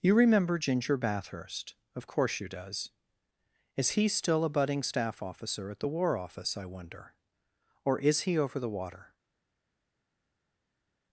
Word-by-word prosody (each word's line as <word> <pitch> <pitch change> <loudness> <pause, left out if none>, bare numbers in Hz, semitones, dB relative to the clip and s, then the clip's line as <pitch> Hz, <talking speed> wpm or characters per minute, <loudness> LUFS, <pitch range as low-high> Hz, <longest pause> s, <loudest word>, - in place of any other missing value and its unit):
You 190 +3 +7
remember 210 -7 +6
Ginger 135 -3 +1
Bathurst, 105 -5 -5 0.2
of - - -10
course - - 0
you - - -8
does. 95 +1 -6 0.9
Is 135 -2 +3
he 210 0 +4
still 165 -6 +2
a 160 - +2
budding 140 -1 +1
Staff 120 -4 -2
Officer 100 +1 -5
at 105 - -12
the 145 - -1
War 170 +3 +1
Office, 90 - -5
I 100 - -7
wonder, 90 -2 -14 0.7
or 135 -1 +2
is 150 +1 +4
he 180 -4 0
over 140 -2 0
the 120 -4 -3
water 95 -2 -8
135 Hz, 145 wpm, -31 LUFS, 100-160 Hz, 0.9 s, You